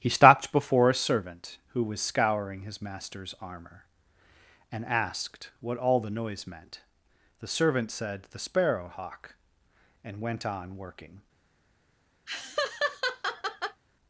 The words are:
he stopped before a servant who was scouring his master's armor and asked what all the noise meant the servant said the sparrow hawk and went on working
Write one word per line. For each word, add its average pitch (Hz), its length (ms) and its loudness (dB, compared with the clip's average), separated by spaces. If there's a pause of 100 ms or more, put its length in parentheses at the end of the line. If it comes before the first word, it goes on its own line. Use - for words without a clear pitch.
he 123 80 0
stopped - 420 10
before 127 380 6
a 127 60 4
servant 90 640 -4 (140)
who 123 100 0
was 107 160 -4
scouring 104 640 0
his 104 200 -12
master's 95 600 -12
armor 90 420 -14 (880)
and 113 140 -6
asked - 640 -4 (100)
what 117 180 -4
all 127 220 4
the 107 100 -4
noise 107 380 -6
meant 85 320 -16 (640)
the 113 80 -12
servant 131 420 0
said 101 400 -8
the - 80 -14
sparrow 127 480 0
hawk - 480 -12 (680)
and 104 160 -8
went 120 240 -4
on 95 320 -6
working 90 460 -16 (2750)